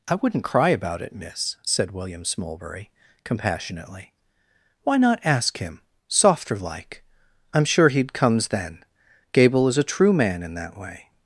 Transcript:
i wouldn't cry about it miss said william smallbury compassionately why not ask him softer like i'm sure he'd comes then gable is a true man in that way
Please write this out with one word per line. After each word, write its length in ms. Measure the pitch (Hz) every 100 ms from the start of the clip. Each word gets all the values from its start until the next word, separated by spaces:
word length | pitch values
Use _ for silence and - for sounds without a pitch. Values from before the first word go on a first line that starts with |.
| -
i 80 |
wouldn't 280 | 185 254 139
cry 260 | - 127 165
about 320 | 127 92 85
it 120 | -
miss 440 | 101 85 - - -
said 280 | - - 92
william 340 | 95 92 85
smallbury 640 | 85 - 82 82 85 87 104 _ _ _
compassionately 880 | - 113 104 82 - 87 - 95 - _ _ _ _ _ _ _
why 140 | - 277
not 220 | 247 226
ask 340 | 170 135 - -
him 240 | 85 80 _ _ _
softer 500 | - 208 160 - 104
like 460 | 87 80 - - _ _ _ _ _
i'm 120 | 156
sure 240 | 151 - 156
he'd 240 | 135 131
comes 340 | - 127 113 -
then 360 | 104 85 80 _ _ _ _ _
gable 360 | 135 127 131 131
is 100 | 127
a 60 |
true 300 | 143 - 196
man 300 | 180 107 90
in 120 | 87
that 220 | 85 82 92
way 340 | 92 87 _ _